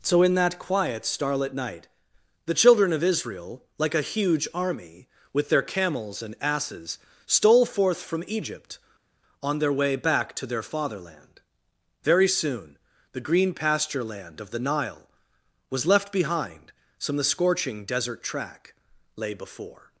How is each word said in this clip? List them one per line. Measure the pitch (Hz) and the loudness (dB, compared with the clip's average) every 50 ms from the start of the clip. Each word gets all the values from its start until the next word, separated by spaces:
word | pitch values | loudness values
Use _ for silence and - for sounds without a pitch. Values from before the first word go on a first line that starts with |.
So | - - 180 175 180 | 2 4 6 6 6
in | 180 180 | 6 4
that | 185 180 175 175 - | 4 2 0 0 -4
quiet | - - 185 196 180 139 117 113 - | -6 -2 -2 0 0 -2 -4 -4 -4
starlit | - - - 147 139 139 139 127 - 123 | -6 -4 -2 -2 -2 0 -2 -2 -4 -4
night, | 135 131 110 90 82 - _ _ _ _ _ _ _ _ _ _ _ _ | -6 -6 -6 -8 -12 -16 _ _ _ _ _ _ _ _ _ _ _ _
the | - 160 | -4 0
children | - - 240 240 208 202 180 165 | 6 8 8 8 8 6 2 2
of | 147 156 | 2 2
Israel, | 185 175 - - 120 101 90 85 92 117 135 _ _ _ | 0 0 0 -4 -6 -8 -8 -10 -12 -12 -14 _ _ _
like | - 151 156 - | -4 -2 0 0
a | 156 | 0
huge | 139 - - 220 202 180 165 147 - - - | -2 -2 -2 -2 2 2 2 0 0 -6 -4
army, | 175 180 185 160 113 87 82 82 90 - _ _ _ _ _ - | -4 -4 -4 -4 -6 -8 -16 -18 -20 -20 _ _ _ _ _ -2
with | 143 143 - | -2 0 4
their | 160 139 - | 2 2 2
camels | - - 190 190 180 151 123 92 87 95 - 117 | 0 -2 -2 0 0 -2 -4 -6 -8 -10 -10 -10
and | 107 107 _ | -10 -8 _
asses, | 139 147 147 147 - - 104 87 82 82 - - _ _ _ _ _ | -2 -2 -2 -2 -4 -6 -10 -12 -10 -12 -12 -14 _ _ _ _ _
stole | - - - - 208 226 247 247 | -2 0 4 8 8 8 8 6
forth | - - 202 196 185 170 | 4 2 2 2 2 2
from | - - - 165 160 175 | -2 -4 -6 -6 -6 -4
Egypt, | - 214 220 156 113 95 80 _ _ - - _ _ _ _ _ _ _ _ _ _ _ _ - | -4 -6 -4 -4 -6 -10 -12 _ _ -20 -20 _ _ _ _ _ _ _ _ _ _ _ _ -4
on | 139 147 151 | -4 0 0
their | 151 147 143 | 0 0 2
way | 135 139 139 135 | 2 2 0 0
back | 123 - 160 151 123 113 - - | 0 0 2 2 2 0 -2 -6
to | - 139 | -10 -6
their | 117 120 117 | -4 -4 -4
fatherland. | 113 - - 156 151 135 113 98 90 85 78 73 69 _ _ - _ _ _ _ _ _ _ _ _ _ _ _ _ | -4 -4 -4 -4 -4 -4 -6 -8 -12 -14 -18 -20 -20 _ _ -20 _ _ _ _ _ _ _ _ _ _ _ _ _
Very | 147 165 185 190 | 2 4 6 4
soon | 185 190 - - 147 131 107 85 76 71 _ _ _ _ _ _ _ - | 4 2 0 -2 -2 -4 -4 -8 -12 -20 _ _ _ _ _ _ _ -12
the | 135 | -10
green | 117 143 165 180 190 190 170 | -2 2 2 4 4 2 0
pasture | - 156 156 151 151 - - - 135 117 | -2 0 0 0 0 -2 -4 -4 -6 -4
land | 110 107 101 92 85 80 - | -6 -8 -10 -12 -14 -12 -12
of | 107 - | -10 -6
the | - 117 | -6 -4
Nile | 123 135 151 151 131 101 80 - - _ _ _ _ _ _ _ _ _ _ _ _ _ | -2 0 -2 -2 -2 -4 -8 -14 -20 _ _ _ _ _ _ _ _ _ _ _ _ _
was | 131 131 127 | -6 -2 2
left | 160 196 202 202 - | 4 4 4 4 0
behind; | - 196 160 139 170 165 127 92 80 78 - - _ _ _ _ _ _ | -2 -2 -2 0 -2 -4 -4 -6 -10 -16 -20 -20 _ _ _ _ _ _
some | - - 143 | -6 -4 -2
the | 143 139 | -2 0
scorching | - - - 175 180 175 175 - 135 107 107 101 | -2 0 2 2 2 2 0 -2 -6 -6 -8 -6
desert | 95 127 127 120 123 117 - - | -4 -4 -2 -2 -4 -8 -8 -8
track | - - 143 117 92 - - _ - _ _ _ _ - _ _ _ _ | -8 -6 -6 -8 -8 -12 -20 _ -20 _ _ _ _ -20 _ _ _ _
lay | - 110 107 104 | -8 -6 -6 -6
before. | 92 95 - - - 104 90 - - - _ _ _ | -8 -10 -14 -12 -12 -12 -12 -14 -18 -20 _ _ _